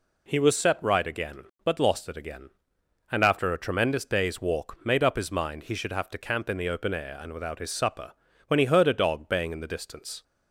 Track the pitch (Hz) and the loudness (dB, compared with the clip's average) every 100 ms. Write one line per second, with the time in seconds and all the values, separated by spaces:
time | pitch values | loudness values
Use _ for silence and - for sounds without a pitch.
0 | _ _ - 143 143 - 170 151 107 98 | _ _ -4 4 4 6 2 2 4 4
1 | 82 80 76 69 69 _ - 165 123 87 | 2 -4 -6 -8 -18 _ -4 4 2 2
2 | - 80 76 67 67 _ _ _ _ _ | -6 -12 -12 -14 -18 _ _ _ _ _
3 | _ 113 104 - 95 85 - 92 123 135 | _ 4 4 4 0 -2 -2 0 0 -2
4 | - 104 92 - 90 80 - - 113 131 | -2 0 0 -2 -2 -2 -4 -10 -2 2
5 | 139 - 92 95 78 76 - 110 95 95 | 2 0 -4 -2 -4 -8 -8 -8 -4 -6
6 | - - - 117 110 95 87 87 101 87 | -6 -10 -4 -4 -2 -4 -2 -2 -4 -4
7 | 69 69 82 82 82 78 87 - - - | -8 -12 -12 -8 -8 -8 -8 -2 -4 -4
8 | - _ _ _ _ 147 131 170 151 113 | -16 _ _ _ _ 2 6 6 4 4
9 | 90 78 76 92 82 80 78 82 - - | 2 2 -2 -2 0 -6 -6 -8 -10 -14
10 | - - _ _ _ | -14 -16 _ _ _